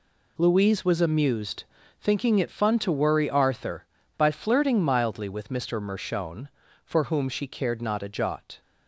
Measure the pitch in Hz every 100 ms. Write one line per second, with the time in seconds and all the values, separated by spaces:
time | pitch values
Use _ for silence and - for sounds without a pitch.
0 | _ _ _ - 175 180 202 208 180 165
1 | 165 156 143 113 101 - - _ - _
2 | - 208 240 208 160 - 208 226 - 143
3 | 151 156 151 143 131 127 110 85 _ _
4 | _ - 151 - 214 262 285 233 156 127
5 | 117 107 104 104 - 127 - 113 101 95
6 | - 110 85 87 143 _ _ _ _ 165
7 | 135 151 135 - 143 - 127 117 117 104
8 | 101 107 104 82 _ - _ _